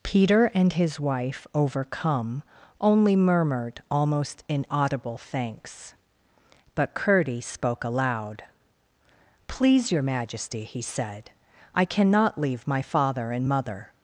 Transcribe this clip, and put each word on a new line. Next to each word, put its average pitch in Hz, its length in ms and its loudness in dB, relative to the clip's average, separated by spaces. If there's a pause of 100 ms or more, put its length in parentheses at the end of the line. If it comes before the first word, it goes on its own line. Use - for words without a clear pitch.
Peter 202 500 4
and 185 200 4
his 160 260 0
wife, 131 540 -4
overcome, 135 880 -2 (360)
only 208 360 4
murmured 165 760 2
almost 147 600 -2
inaudible 139 680 -2
thanks. - 760 -10 (840)
But - 180 -2
Curdie 147 480 0
spoke - 420 -6
aloud. 120 600 -4 (1040)
'Please, 262 440 2
Your 160 100 2
Majesty,' 120 640 -6
he 120 180 -10
said, 107 500 -8 (440)
'I 185 100 4
cannot 208 520 2
leave 135 300 -2
my 135 140 0
father 131 500 -2
and 127 180 -2
mother.' 123 420 -4 (140)